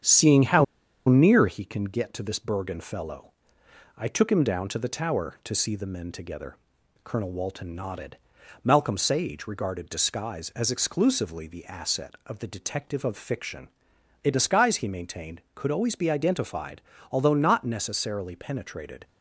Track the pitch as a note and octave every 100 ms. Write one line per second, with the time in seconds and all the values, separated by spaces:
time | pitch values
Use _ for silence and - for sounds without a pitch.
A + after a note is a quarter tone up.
0 | - - D#3 C#3 B2+ E3 D3 _ _ _
1 | C3 B2+ E3+ A3+ G2+ - G2 G#2 G2+ A#2
2 | A#2 - A2 G#2 A2 G2+ F#2 F2 - G2+
3 | D#2+ C#2+ - _ _ _ _ - _ -
4 | A2+ - A3 G3 B2+ F2+ G2 A#2 A#2+ -
5 | E3 A#2+ D#2+ - - G#2+ - G#2 G2 F2+
6 | F2 - E2 D2+ C#2 - _ _ _ _
7 | - A#2+ F#2+ F2+ F#2+ - F2+ F2 F#2+ F2
8 | C#2+ - _ _ - - A#2 C#3+ - G2
9 | - D3+ C#3 D2+ - G2+ F#2+ F2+ E2 -
10 | - A2 A2 F2 - - A#2 B2+ - -
11 | B3 B3+ F#2+ E2 D#2+ F2 - F2+ - -
12 | C#2 - - A2+ G#2 F#2 - D3 _ C#3
13 | B2+ G#2 - A#2+ - C#2 B1+ _ _ _
14 | _ _ D3 C3+ - F#3+ A#3+ - G#2+ F#2
15 | E2+ F#2 D#2+ E2+ _ - C#3 D3+ A#3 -
16 | E3 D3+ D#3+ F3+ B2+ E2+ C#2+ - _ -
17 | - C3+ D3 D3 D#3+ A3+ A#2+ A2 - -
18 | A2+ G#2 F2+ F2 - C3+ - E2 D2+ B1+
19 | - _